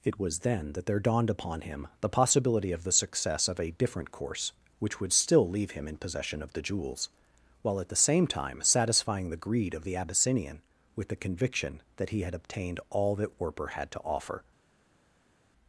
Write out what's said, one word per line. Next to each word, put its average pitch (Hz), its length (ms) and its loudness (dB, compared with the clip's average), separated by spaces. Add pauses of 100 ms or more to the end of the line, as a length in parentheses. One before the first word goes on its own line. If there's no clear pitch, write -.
It - 160 -2
was 87 200 -2
then 87 340 -2
that 78 140 -6
there 104 120 0
dawned 113 300 4
upon 85 320 -4
him 73 260 -8 (140)
the 104 80 0
possibility 123 640 4
of 85 120 -4
the 92 80 -2
success - 560 2
of 90 120 -2
a 82 120 -2
different 82 400 -2
course - 400 -6 (280)
which - 200 -2
would 92 140 0
still 139 340 6
leave 98 240 -2
him 73 160 -6
in 78 100 -8
possession 78 440 -6
of 76 120 -10
the 80 80 -4
jewels, 78 480 -4 (520)
while 98 180 0
at 90 100 -6
the - 60 -6
same 170 300 6
time 67 380 -6
satisfying 113 640 4
the 80 80 -6
greed 101 380 0
of 80 100 -8
the 92 140 -4
Abyssinian 90 640 0 (340)
with 104 140 -4
the - 80 -4
conviction 85 640 -2 (160)
that 95 140 -4
he 107 100 0
had 87 120 -4
obtained 87 560 -6
all 101 280 0
that 104 240 -4
Werper 78 260 -4
had - 240 -8
to - 80 -10
offer. - 460 -6 (1200)